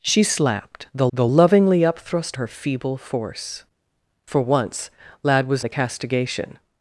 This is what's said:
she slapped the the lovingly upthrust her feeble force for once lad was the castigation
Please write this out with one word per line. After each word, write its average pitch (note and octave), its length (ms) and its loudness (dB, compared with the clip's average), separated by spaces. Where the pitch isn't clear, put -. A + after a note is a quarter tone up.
she - 220 2
slapped - 720 -2
the C3 180 2
the B2 120 2
lovingly F3 540 6
upthrust E3 580 -2
her B2 140 -6
feeble C3+ 520 -6
force - 680 -8
for C#3+ 160 0
once B2 480 -2
lad C3+ 260 2
was C3+ 160 -2
the A#2 100 -4
castigation B2+ 920 -4